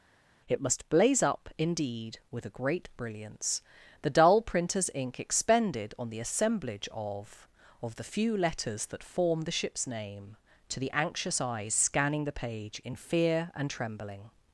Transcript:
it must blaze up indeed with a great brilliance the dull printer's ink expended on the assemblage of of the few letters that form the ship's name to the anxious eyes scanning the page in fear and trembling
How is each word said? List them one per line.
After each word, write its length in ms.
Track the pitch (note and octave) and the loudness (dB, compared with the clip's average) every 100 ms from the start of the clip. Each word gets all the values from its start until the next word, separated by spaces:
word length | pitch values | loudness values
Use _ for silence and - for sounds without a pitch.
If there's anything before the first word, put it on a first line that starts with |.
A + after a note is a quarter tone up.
| _ _ _ _ - | _ _ _ _ -2
it 120 | B2 | 0
must 280 | C3+ - - | 0 -2 4
blaze 340 | D#3+ A#3 C4+ | 6 6 6
up 260 | D3 - - - | 2 0 -8 -2
indeed 600 | D#3+ E3+ C#3 A#2 A2+ - _ | 0 0 -2 -2 -8 -12 _
with 140 | A#2+ A2 | -10 -8
a 100 | - | -4
great 340 | C3 F3 - - | -2 -2 -6 -10
brilliance 640 | A#2 G#2+ G#2+ - - - _ - - - | -10 -8 -12 -6 -4 -4 _ -20 -20 -4
the 80 | D3 | 2
dull 320 | C3+ D#3+ G#3+ | 8 10 8
printer's 480 | - F3+ F3 G3 F3+ C#3 | 4 0 0 0 -2 -2
ink 240 | B2+ - | -6 -6
expended 760 | - - - A#3 G#3+ B2+ G#2 - | -2 0 4 4 4 -2 -6 -8
on 100 | A#2+ | -8
the 100 | A2 | -6
assemblage 720 | A#2 - G#3+ A3+ C3 G2+ - | -4 0 0 0 -4 -6 -8
of 560 | - G#2 G2+ G#2 - - _ - - | -6 -6 -6 -10 -20 -20 _ -20 -10
of 160 | A#2+ A2 | -10 -8
the 80 | A2+ | -4
few 320 | - A3+ G#3 | 0 0 2
letters 480 | E3+ - - G#2+ - | 0 0 -6 -6 -8
that 180 | - | -10
form 380 | - - F3 D#3+ | -6 0 2 2
the 100 | D#3 | 0
ship's 340 | - - - - | -4 -4 -4 -6
name 520 | A2+ G#2 G2+ G2+ A2 _ _ _ | -6 -8 -12 -14 -18 _ _ _
to 100 | - | -6
the 120 | C3 | -2
anxious 500 | C#3+ D3+ - F#3 - | -2 -2 -4 -4 -2
eyes 320 | B2+ A2+ G#2+ | -2 -4 -2
scanning 500 | - - D3 C#3+ D3+ | 0 2 2 0 0
the 80 | C#3+ | -2
page 480 | - A#2+ A2 G#2 - B2 | -4 -6 -6 -8 -10 -10
in 100 | A2 | -10
fear 560 | - E3+ E3 D#3+ E3+ | -2 2 4 2 -2
and 160 | - C#3+ | -4 -4
trembling 600 | - A#2 G#2+ G#2 G2 G#2+ _ _ | -2 -6 -6 -10 -10 -16 _ _